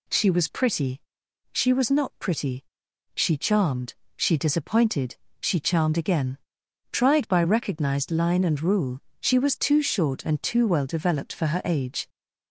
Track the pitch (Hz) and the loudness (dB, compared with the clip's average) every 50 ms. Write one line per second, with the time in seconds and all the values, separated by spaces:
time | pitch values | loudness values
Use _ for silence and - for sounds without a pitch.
0 | _ _ - - - 185 170 175 170 - - - 262 240 - - 139 131 127 - | _ _ -6 0 0 2 2 2 0 -2 -2 -2 -2 0 0 0 -2 -4 -4 -8
1 | _ _ _ _ _ _ _ _ _ _ _ - - 247 254 262 254 - 269 294 | _ _ _ _ _ _ _ _ _ _ _ -2 0 0 2 2 2 0 0 0
2 | 285 - _ _ - - 160 - - 135 127 131 _ _ _ _ _ _ _ _ | 0 -4 _ _ -4 -4 -2 -2 -2 -6 -6 -6 _ _ _ _ _ _ _ _
3 | _ _ _ - - - 160 143 - - 214 214 196 151 127 123 127 - - _ | _ _ _ -4 -2 0 0 -2 0 2 2 2 4 2 0 -2 -4 -8 -10 _
4 | _ - _ - - - 175 139 - 151 - 165 - - - 226 240 220 - 143 | _ -20 _ -6 -2 0 0 0 0 0 -2 -2 -4 0 2 2 2 2 0 -2
5 | 131 117 - _ _ - - _ - - - 160 - - 175 170 156 156 151 165 | -4 -4 -8 _ _ -20 -16 _ -6 -2 -2 -2 0 0 2 2 2 2 0 0
6 | 156 - 180 151 135 127 135 _ _ _ _ _ _ _ _ _ _ _ - - | 0 0 0 0 0 -2 -6 _ _ _ _ _ _ _ _ _ _ _ -4 0
7 | 247 262 302 311 226 _ 185 175 170 165 208 233 - - 165 - 147 139 139 139 | 2 4 4 2 2 _ 2 2 4 2 2 0 0 -4 -4 -2 -2 0 0 -2
8 | - - 160 160 170 170 175 185 190 165 151 139 156 175 208 202 143 127 123 131 | -2 -2 0 0 2 2 2 2 2 0 0 0 0 0 0 0 0 -2 -4 -8
9 | _ - _ _ - - 254 254 254 285 - - - - 285 302 285 - - - | _ -20 _ _ -2 0 0 2 2 0 -2 -2 0 2 2 2 2 0 0 0
10 | 165 139 131 - - 160 151 147 - - - 240 240 208 180 147 139 135 - 160 | 0 0 0 -2 -2 -2 -2 -2 -2 -2 0 2 2 2 2 0 0 -2 -4 -2
11 | - 180 160 143 - _ - - 165 147 151 180 - - 170 143 131 127 - - | 0 0 -2 -2 -4 _ -6 -4 -2 -2 -2 -2 -2 -2 -2 -2 -2 -4 -6 -10
12 | - _ _ _ _ _ _ _ _ _ | -12 _ _ _ _ _ _ _ _ _